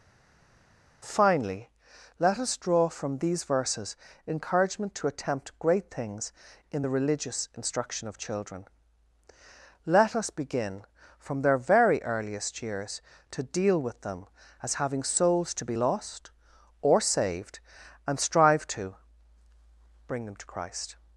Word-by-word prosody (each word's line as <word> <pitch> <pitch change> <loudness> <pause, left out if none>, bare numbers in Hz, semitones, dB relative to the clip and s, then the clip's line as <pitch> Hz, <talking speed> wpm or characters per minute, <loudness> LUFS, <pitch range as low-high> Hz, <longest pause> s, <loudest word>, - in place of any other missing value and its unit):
Finally, 125 - +3 0.5
let 185 +7 +3
us 255 -1 0
draw 170 -2 +3
from 145 -4 -5
these 170 +4 -1
verses 125 -6 -1 0.3
encouragement 185 +5 0
to 150 - -2
attempt 140 -1 -5
great 175 +3 +2
things 110 -5 -7 0.4
in 150 -2 -3
the 135 -1 -2
religious 135 -1 -1
instruction 120 -1 -4
of 105 - -12
children. 100 -2 -8 1.2
Let 215 +7 +6
us 225 -3 0
begin 120 - -5 0.3
from 140 -1 -6
their 140 -1 +5
very 215 - +6
earliest 105 -3 -4
years 105 -3 -6 0.3
to - - -5
deal 180 +6 +2
with 120 -3 -7
them 100 -2 -8 0.4
as - - 0
having 140 -1 -2
souls 175 +3 +3
to - - -4
be 120 -1 -4
lost, 120 - -2 0.5
or - - +7
saved, - - 0 0.5
and 140 -1 -1
strive 155 -2 +6
to" 95 -3 -6 1.1
bring 115 -2 -5
them 100 -1 -12
to - - -15
Christ. - - -8
140 Hz, 130 wpm, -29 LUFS, 115-170 Hz, 1.2 s, or